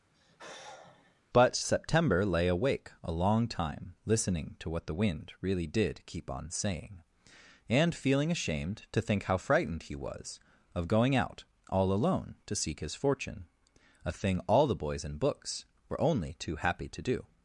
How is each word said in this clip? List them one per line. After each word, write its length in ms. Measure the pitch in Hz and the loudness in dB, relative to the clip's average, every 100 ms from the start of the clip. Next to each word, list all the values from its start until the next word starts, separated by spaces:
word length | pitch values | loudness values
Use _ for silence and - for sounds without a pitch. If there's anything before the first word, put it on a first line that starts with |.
| _ _ _ _ - - - - - - _ _ _ | _ _ _ _ -18 -16 -16 -18 -20 -20 _ _ _
But 220 | 123 123 | 6 6
September 720 | - - 101 - 160 160 87 101 | 4 -2 -2 2 2 6 4 4
lay 200 | 82 90 | 4 4
awake 440 | 90 131 110 - - | 4 2 0 -6 -10
a 80 | - | -6
long 360 | 82 92 110 117 | 0 2 2 0
time 480 | - 80 65 92 - | -2 -4 -6 -12 -10
listening 500 | - 110 - 85 73 - | 0 0 2 -2 -4 -10
to 100 | 82 | -6
what 160 | 82 | -6
the 100 | - | -4
wind 380 | 80 107 78 - - | 0 0 -2 -10 -6
really 260 | 92 95 80 | -2 0 0
did 380 | 113 92 65 | 0 0 -2
keep 240 | - 82 - | -10 -10 -8
on 220 | 65 73 | -10 -8
saying, 500 | - 104 78 - 90 - _ - - - - - | -4 -4 -4 -8 -18 -20 _ -20 -20 -20 -20 0
and 240 | 120 170 | 2 2
feeling 360 | - - 135 156 | 0 2 2 2
ashamed 540 | 170 - 76 76 107 - | -2 -2 -2 -4 -6 -2
to 100 | 113 | -2
think 220 | - 101 | 0 0
how 160 | - 92 | 2 -2
frightened 440 | - 151 160 82 | 4 2 2 -6
he 120 | - | -6
was 440 | 71 65 - - - _ _ _ | -8 -8 -10 -12 -16 _ _ _
of 120 | - 85 | -6 2
going 280 | 107 123 | 2 4
out 300 | 135 85 - - _ - | 2 0 -6 -20 _ -2
all 200 | 95 95 | 2 4
alone 440 | 98 160 135 - - | 4 2 0 -4 -14
to 100 | - | -8
seek 260 | - - 76 | -4 -4 -4
his 140 | 78 | -8
fortune 520 | - 139 135 - - 85 _ _ _ _ _ | -2 0 0 -4 -10 -16 _ _ _ _ _
a 60 | 90 | -6
thing 300 | - 98 92 | -2 0 0
all 260 | - 117 147 | 4 4 4
the 80 | |
boys 300 | 90 76 71 | 2 -2 -4
in 120 | 76 76 | -6 -2
books 480 | 139 - - - - _ _ | -2 -2 -10 -12 -14 _ _
were 140 | - | -2
only 320 | 139 139 73 | 0 0 -2
too 240 | - - 78 | -8 -8 -2
happy 320 | 90 - 71 | -2 -2 -8
to 120 | - | -6
do. 240 | 80 127 - _ | -4 -4 -6 _